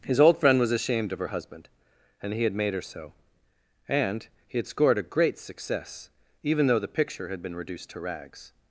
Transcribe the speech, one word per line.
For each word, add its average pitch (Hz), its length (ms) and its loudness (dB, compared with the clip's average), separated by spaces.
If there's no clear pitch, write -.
His 127 160 2
old 160 200 8
friend 131 200 6
was 120 120 2
ashamed 113 400 -2
of 90 80 -6
her 90 80 -2
husband, 82 420 -8
and 101 120 -6
he 113 100 0
had 104 120 0
made 104 180 0
her 95 80 -2
so, 80 320 -14
and 113 400 -2
he - 100 -6
had 117 100 -2
scored 135 300 2
a 101 60 -4
great 151 340 0
success, - 720 -10
even 147 240 2
though 120 120 4
the 98 80 -2
picture - 420 -4
had 92 120 -6
been 87 140 -8
reduced 87 360 -10
to - 80 -12
rags. 82 540 -10